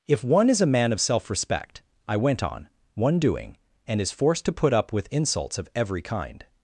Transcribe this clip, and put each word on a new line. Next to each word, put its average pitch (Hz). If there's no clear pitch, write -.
"If 147
one 180
is 247
a 151
man 120
of 101
self -
respect," -
I 107
went 123
on, -
"one 143
doing, 64
and 107
is 95
forced 156
to 175
put 143
up 113
with 104
insults 135
of 95
every 98
kind. 82